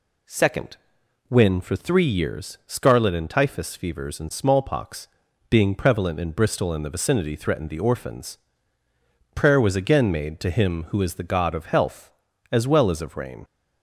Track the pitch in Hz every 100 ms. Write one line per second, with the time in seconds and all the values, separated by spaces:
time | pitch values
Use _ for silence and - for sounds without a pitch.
0 | _ _ _ - 156 - - - _ _
1 | _ _ _ 123 104 92 - 95 - 180
2 | 160 92 71 52 - - _ - 139 123
3 | 110 85 80 - 139 - 80 - 90 73
4 | 69 - 80 - 135 135 - 62 - -
5 | - _ _ _ _ 117 98 95 143 113
6 | 92 80 85 78 110 - 90 80 73 85
7 | - 127 76 76 - 92 78 78 110 120
8 | - 57 - - _ _ _ _ _ _
9 | _ _ _ - 151 143 107 95 95 151
10 | 113 80 76 80 95 101 95 85 80 104
11 | 90 - 87 92 85 80 - 160 71 -
12 | - _ _ _ _ 120 123 156 101 80
13 | 76 76 65 58 52 _ _ _